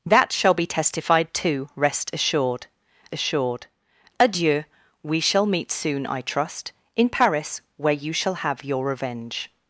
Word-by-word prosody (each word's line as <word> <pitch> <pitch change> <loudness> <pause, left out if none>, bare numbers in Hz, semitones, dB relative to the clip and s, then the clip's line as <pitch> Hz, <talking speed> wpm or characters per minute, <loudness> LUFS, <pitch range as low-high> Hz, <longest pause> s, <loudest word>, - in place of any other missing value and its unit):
"That - - +6
shall 190 -4 +5
be 170 -1 -1
testified 160 0 +1
to, 145 -5 -1
rest 145 0 0
assured 130 -6 0 0.5
assured. 125 -4 -2 0.5
Adieu! 170 - +4 0.4
we 155 +1 -1
shall 195 +5 +4
meet 190 -4 -1
soon, 140 -3 -2
I 135 - -4
trust, 140 +4 -4 0.2
in 230 +1 +4
Paris, 180 - +1 0.2
where 150 +1 +2
you 145 +2 -5
shall 185 +3 0
have 145 -6 -3
your 135 -1 -3
revenge." 120 -4 -5
150 Hz, 140 wpm, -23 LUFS, 135-170 Hz, 0.5 s, That